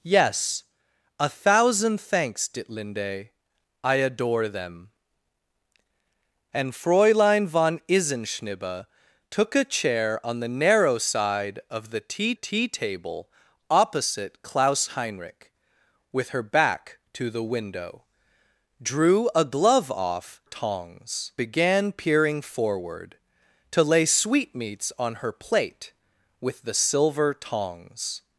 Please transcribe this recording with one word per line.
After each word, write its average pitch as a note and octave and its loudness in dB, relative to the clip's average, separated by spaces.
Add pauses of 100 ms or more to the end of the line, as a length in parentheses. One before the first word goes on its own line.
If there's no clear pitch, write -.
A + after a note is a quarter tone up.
"Yes, E3 2 (560)
a D3+ 2
thousand A3 4
thanks, D3 -2
Ditlinde, G#2 -8 (540)
I C3 4
adore A#2+ 2
them!" F2+ -10 (1600)
And C3+ -2
Fräulein G#3 4
von D#3+ 2
Isenschnibbe A2 -4 (420)
took - -2
a C#4 4
chair A2+ 0
on A#2 -4
the A#2+ -4
narrow D3+ 4
side G2+ -2 (100)
of A2 -8
the A2+ -4
tea A3 -4
tea A3 -4
table F2 -8 (400)
opposite D#3+ 0
Klaus C#3 0
Heinrich, G#2 -10 (580)
with B2+ -2
her B2+ -4
back A2+ 0 (160)
to B2 -6
the A2+ -6
window, G2+ -8 (760)
drew E3 2
a D#3+ 4
glove D#3+ 2
off F2+ -6
tongs F#2+ -8
began F3+ 0
peering D3+ 0
forward, F2+ -6 (540)
to E3+ 2
lay D#3+ 4
sweetmeats D3 -2
on A#2 -2
her A2+ -6
plate - -4 (480)
with B2 -6
the A2+ -8
silver D3 2
tongs. F#2+ -8 (180)